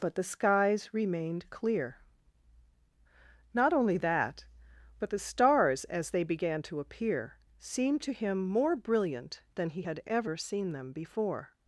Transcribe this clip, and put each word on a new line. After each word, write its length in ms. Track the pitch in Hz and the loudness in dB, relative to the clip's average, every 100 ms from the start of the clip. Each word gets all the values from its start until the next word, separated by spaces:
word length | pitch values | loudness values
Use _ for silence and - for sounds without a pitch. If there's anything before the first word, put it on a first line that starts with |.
But 140 | 175 | -2
the 80 | - | -2
skies 680 | 185 - 208 202 202 208 - | -4 0 2 4 4 2 -2
remained 560 | 220 208 170 160 170 - | -2 0 -2 -2 -6 -8
clear. 500 | - 226 214 123 - - _ _ _ _ - _ _ _ _ _ - - - _ | -4 -2 0 -2 -8 -20 _ _ _ _ -20 _ _ _ _ _ -20 -20 -20 _
Not 180 | 240 277 | 2 4
only 260 | 320 226 175 | 4 4 2
that, 460 | 165 165 110 - - - - - - - | 2 2 0 -4 -20 -20 -20 -20 -20 -8
but 120 | 214 | -6
the 80 | 208 | -4
stars 640 | - - 254 285 160 135 | -6 4 6 8 4 2
as 240 | - 175 160 | -2 -6 -2
they 140 | 180 | -2
began 380 | 165 165 170 156 | -2 -2 0 -2
to 160 | - 151 | -4 -8
appear 580 | 143 - 226 151 110 - _ _ | -8 -4 -2 -2 -4 -12 _ _
seemed 420 | - - 262 285 | -8 -2 0 0
to 100 | - | -2
him 360 | 247 208 190 190 | -4 -2 0 0
more 280 | 208 294 | 2 2
brilliant 680 | 311 226 226 185 123 143 - _ | 0 2 2 2 -4 -8 -16 _
than 140 | - 165 | -4 -4
he 140 | 156 | -4
had 200 | 180 156 - | -6 -8 -2
ever 300 | 226 220 160 | -2 -2 -6
seen 360 | - 208 190 | -4 -4 -4
them 200 | 143 131 | -6 -8
before. 580 | 143 160 - 208 127 - _ | -8 -6 -4 -2 -2 -8 _